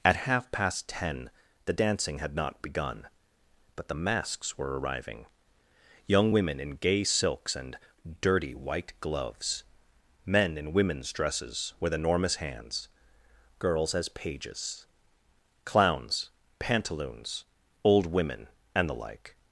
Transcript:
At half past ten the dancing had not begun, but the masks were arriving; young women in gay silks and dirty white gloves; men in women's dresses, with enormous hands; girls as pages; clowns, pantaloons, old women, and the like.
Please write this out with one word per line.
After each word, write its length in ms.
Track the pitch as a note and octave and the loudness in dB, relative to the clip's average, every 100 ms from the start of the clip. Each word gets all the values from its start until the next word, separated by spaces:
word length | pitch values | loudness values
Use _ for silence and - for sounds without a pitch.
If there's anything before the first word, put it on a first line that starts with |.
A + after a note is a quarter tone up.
At 120 | F#2 | 4
half 360 | F2+ - B2+ - | 2 0 -2 -2
past 360 | - G2 - - | -4 -2 -4 -10
ten 420 | - F2 C2+ B1+ _ _ _ | -6 -4 -4 -10 _ _ _
the 80 | - | -4
dancing 480 | F2 G#2+ G#2 - C#2+ | 0 2 2 -2 -4
had 140 | D2+ | -4
not 280 | D2+ C#2+ - | -2 -4 -6
begun, 480 | D2+ D2+ C#2+ G#1 - _ _ _ _ _ _ | -8 -4 -4 -6 -16 _ _ _ _ _ _
but 140 | - - | -14 -6
the 60 | |
masks 600 | D2+ F#2 A2 - - - - | -2 0 0 -2 -6 -8 -6
were 220 | C2+ C2+ | -4 -2
arriving; 460 | C2+ B1+ - A1+ A#1 _ _ _ _ _ _ - - | -2 -4 -8 -14 -18 _ _ _ _ _ _ -20 4
young 260 | G2 G#2+ | 6 8
women 280 | A2 F2 C#2 | 4 2 -2
in 160 | C#2+ C#2 | -8 0
gay 280 | F2 G2+ | 2 4
silks 520 | G2 - F#2 C2 - C2+ | 2 2 0 -2 -6 -8
and 240 | C2 - - _ F2 D#2+ | -8 -14 -20 _ -16 -2
dirty 320 | F#2+ F#2+ C#2+ | 2 2 0
white 400 | B1 C2+ D#2+ - - | -8 -4 -4 -6 -8
gloves; 640 | D#2 D2 B1+ - - - - - _ _ _ _ | -4 -2 -4 -6 -6 -6 -10 -20 _ _ _ _
men 320 | F#2+ G2+ F#2+ D2+ | 2 2 2 -2
in 160 | D2+ | 0
women's 400 | F2+ G2 C#2+ B1+ | 4 4 0 -6
dresses, 600 | - D2+ - A#1+ - - - | -2 -2 -2 -8 -8 -10 -4
with 160 | E2+ D#2 | -2 2
enormous 400 | D#2+ F2 F#2 - | 4 4 2 -2
hands; 540 | D2 A#1+ A1+ - - _ _ _ _ - _ _ | -6 -10 -10 -10 -10 _ _ _ _ -20 _ _
girls 380 | F#2 D#2+ D#2+ F2+ | 0 2 2 0
as 120 | E2 | -4
pages; 800 | - F2 C#2+ - - - - - _ _ _ _ _ _ _ - | -6 -8 -8 -10 -10 -10 -12 -18 _ _ _ _ _ _ _ 2
clowns, 640 | G#2+ F#2+ C#2+ A1+ - - _ _ _ | 6 6 4 -4 -6 -8 _ _ _
pantaloons, 840 | - A2+ - D#2+ C#2 A1+ A1+ - - _ _ _ | 0 0 0 -6 -6 -8 -12 -12 -14 _ _ _
old 220 | G#2+ G2+ F2 | 6 6 6
women, 440 | F2 D#2 A1+ - _ _ F#2 | 0 0 -4 -14 _ _ 0
and 120 | E2+ | 0
the 80 | A#1 | -2
like. 400 | A1 A1 - _ _ | -8 -12 -20 _ _